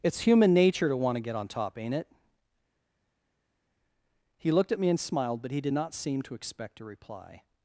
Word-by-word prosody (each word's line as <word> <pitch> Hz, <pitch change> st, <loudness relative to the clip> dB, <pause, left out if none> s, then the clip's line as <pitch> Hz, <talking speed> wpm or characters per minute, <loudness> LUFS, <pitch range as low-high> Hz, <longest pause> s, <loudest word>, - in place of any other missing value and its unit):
It's 170 Hz, -, -1 dB
human 225 Hz, -5 st, +7 dB
nature 180 Hz, -2 st, +5 dB
to 135 Hz, -, -1 dB
want 125 Hz, -1 st, -1 dB
to -, -, -3 dB
get 115 Hz, 0 st, -7 dB
on 105 Hz, -2 st, -6 dB
top 105 Hz, -, -7 dB
ain't 115 Hz, +2 st, -6 dB
it?" 155 Hz, +3 st, -6 dB, 2.3 s
He 160 Hz, -, -1 dB
looked 190 Hz, +3 st, +3 dB
at 230 Hz, -, -1 dB
me 185 Hz, -2 st, 0 dB
and 170 Hz, -2 st, +2 dB
smiled, 120 Hz, -3 st, -3 dB
but 130 Hz, -, -9 dB
he 145 Hz, +1 st, -3 dB
did 140 Hz, -1 st, -3 dB
not 155 Hz, +3 st, -3 dB
seem 135 Hz, -3 st, -4 dB
to 130 Hz, -, -13 dB
expect 115 Hz, -2 st, -12 dB
a -, -, -15 dB
reply. 105 Hz, -2 st, -17 dB
140 Hz, 205 wpm, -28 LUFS, 120-170 Hz, 2.3 s, human